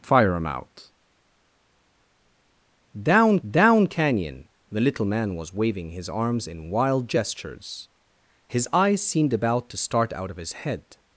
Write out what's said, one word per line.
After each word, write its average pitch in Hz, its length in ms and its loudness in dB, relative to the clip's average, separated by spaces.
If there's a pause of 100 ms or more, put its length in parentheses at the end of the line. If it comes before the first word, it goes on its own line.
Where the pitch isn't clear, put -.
"Fire 110 340 4
'em 85 100 -2
out! - 460 -10 (2000)
Down 202 380 4 (100)
down 202 380 6
canyon!" 95 640 -2 (220)
The 104 120 -4
little 127 240 0
man 104 300 -2
was 82 180 -10
waving 98 380 -4
his 85 180 -10
arms 113 360 -2
in 82 240 -12
wild 127 380 0
gestures; - 800 -6 (580)
his 123 280 -2
eyes 196 280 2
seemed 151 300 2
about 117 380 0
to - 80 -10
start 117 340 0
out 92 180 -8
of 82 60 -12
his 85 160 -10
head. - 460 -10 (180)